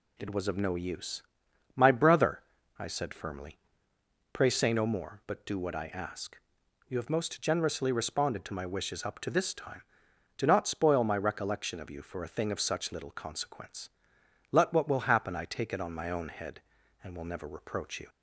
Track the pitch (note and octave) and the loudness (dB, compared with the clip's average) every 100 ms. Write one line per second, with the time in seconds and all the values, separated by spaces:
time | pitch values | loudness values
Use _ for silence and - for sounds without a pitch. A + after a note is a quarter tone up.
0 | _ _ G2+ G2+ G2 F2+ G2 F2 F2+ E2 | _ _ -6 -2 -2 -2 -2 -2 -4 -6
1 | - - _ _ _ _ _ - C3 A#2+ | -8 -12 _ _ _ _ _ 6 6 8
2 | D3+ E3 E2+ - _ _ _ - F#2+ - | 6 8 4 2 _ _ _ -12 -10 -6
3 | E2+ - D#2+ C#2 D2 - _ _ _ _ | -8 -6 -10 -8 -12 -16 _ _ _ _
4 | _ _ _ - C3 - A#2+ A2+ A2 G#2 | _ _ _ 2 2 4 2 2 0 -2
5 | D2 G2+ - G2+ - G2+ F2+ D#2+ D#2 F2 | -6 -14 -10 -10 -6 -4 -4 -6 -8 -8
6 | E2 - - - _ _ _ _ _ B2 | -10 -10 -14 -16 _ _ _ _ _ -6
7 | A#2 D#3+ D#3+ - - E3+ D#3 - C3 A#2+ | -2 -4 -4 -6 0 2 0 0 0 0
8 | - - C#3+ G2+ - F#2+ F#2 F#2+ - F2+ | -2 0 0 0 -6 -6 -4 -4 -6 -6
9 | G2+ - - D3 - - - - _ _ | -8 -6 -2 -2 -2 -10 -14 -16 _ _
10 | _ _ _ - C#3 G3+ - - D#3 C#3 | _ _ _ 4 8 8 6 4 6 8
11 | G#2+ G2+ G#2 - G2+ G#2 - E2+ D#2+ C#2+ | 6 2 0 0 -4 -2 -4 -8 -10 -12
12 | - F#2 E2 - G#2+ G2+ - F2+ - E2 | -10 -8 -6 -2 -2 -2 -2 -2 -4 -8
13 | - - D#2+ - - - - - - _ | -10 -10 -10 -10 -12 -14 -16 -16 -18 _
14 | _ _ _ _ _ C#3+ E3+ D#3+ D3 C3 | _ _ _ _ _ 2 4 0 0 -2
15 | C3 A2+ - F2 E2 - A2+ F#2+ F2 E2 | 2 2 2 -6 -6 -6 -4 -4 -6 -6
16 | E2+ F2 D#2+ - D#2 - _ _ _ _ | -4 -4 -6 -10 -12 -12 _ _ _ _
17 | F#2+ F2 E2+ E2+ D2+ D#2+ - G2 D#2 - | -14 -10 -8 -8 -10 -12 -6 -6 -6 -12
18 | - _ | -12 _